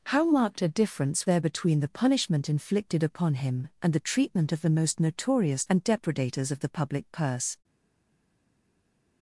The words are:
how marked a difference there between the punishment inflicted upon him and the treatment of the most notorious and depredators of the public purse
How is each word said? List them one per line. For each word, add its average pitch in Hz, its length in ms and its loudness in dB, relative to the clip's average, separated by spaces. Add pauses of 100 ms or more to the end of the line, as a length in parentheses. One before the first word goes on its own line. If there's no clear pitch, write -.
how 294 200 2
marked 269 360 2
a 180 60 2
difference 156 600 0
there 175 160 4
between 156 400 0
the 143 80 -2
punishment 233 600 0
inflicted 160 540 -2
upon 160 320 0
him 131 340 -4 (140)
and 175 100 2
the 151 80 0
treatment 196 520 0
of 160 100 -4
the 170 80 2
most 156 300 0
notorious 160 680 0
and 185 140 2
depredators 143 680 -2
of 139 80 -6
the 143 80 -4
public 143 420 -6
purse 131 480 -4 (1700)